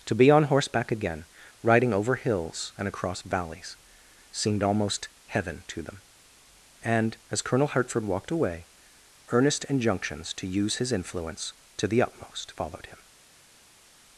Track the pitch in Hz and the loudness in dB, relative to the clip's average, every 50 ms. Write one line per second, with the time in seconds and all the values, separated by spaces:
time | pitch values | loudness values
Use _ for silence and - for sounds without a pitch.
0 | - - 113 107 127 139 147 151 156 135 143 139 - - - 117 120 - 120 107 | -2 -2 6 8 8 8 10 8 6 6 2 2 2 2 -2 -2 -2 -2 -4 -4
1 | 107 87 80 76 - - - - - - - - - 113 113 117 123 123 107 98 | -2 -4 -4 -6 -10 -16 -20 -20 -20 -20 -20 -2 4 6 6 6 6 4 2 0
2 | 107 120 131 - - 143 107 87 82 80 - - - - - - 101 98 - - | 2 0 -2 -2 0 -2 0 0 -2 -6 -8 -10 -12 -12 -8 -6 -6 -6 -4 -4
3 | - 90 90 - - 92 98 92 87 80 80 87 - - - - - - - - | -4 -4 -6 -6 -6 -4 -4 -4 -4 -6 -12 -14 -14 -18 -18 -18 -20 -20 -20 -20
4 | - - - - - - - - - 110 104 101 101 98 104 107 104 101 - - | -20 -20 -20 -20 -20 -14 -8 -2 0 0 2 2 2 2 2 2 2 0 -2 -6
5 | - - - - - - - 110 90 90 80 82 - - - - 78 - - 98 | -8 -14 -18 -20 -20 -4 -4 -4 -4 -4 -10 -12 -14 -12 -10 -10 -10 -10 -14 -18
6 | - - _ - - - - - - - - - - - - - - 117 113 113 | -20 -20 _ -20 -20 -20 -20 -20 -20 -20 -20 -20 -20 -20 -20 -8 -2 2 2 2
7 | 110 113 - - - - - 104 - - 127 127 147 147 - 131 123 - - 120 | 2 0 -2 -8 -12 -6 -6 -6 -2 0 2 2 2 2 2 0 0 0 -2 -4
8 | 107 101 90 98 - - 165 170 135 92 85 85 85 - - - - - - - | -2 0 -2 -4 -2 -4 -2 0 0 -2 -2 -6 -12 -18 -20 -20 -20 -20 -20 -20
9 | - - - - - - 120 120 131 147 143 - - - 139 135 113 113 95 90 | -20 -20 -20 -20 -8 0 2 4 4 4 2 0 -4 -2 -2 2 2 2 0 0
10 | - - 78 73 80 - - - - 95 92 101 101 107 - - 127 127 123 92 | -4 -8 -8 -10 -10 -10 -10 -8 -6 -2 0 0 0 0 0 -2 -2 -2 -2 -2
11 | 87 - - 90 82 82 76 - - - - - - - - - - 95 107 120 | -4 -6 -8 -6 -6 -6 -8 -10 -12 -12 -12 -16 -20 -18 -6 -4 -2 2 2 2
12 | 110 - - - - - - - - - - - 90 80 82 - - - - - | 2 0 -2 -18 -20 -16 -14 -14 -14 -14 -10 -8 -8 -8 -8 -14 -16 -20 -20 -20
13 | - - - - - - - - - - - - - - - - - - - - | -20 -20 -20 -20 -20 -20 -20 -20 -20 -20 -20 -20 -20 -20 -20 -20 -20 -20 -20 -20
14 | - - - | -20 -20 -20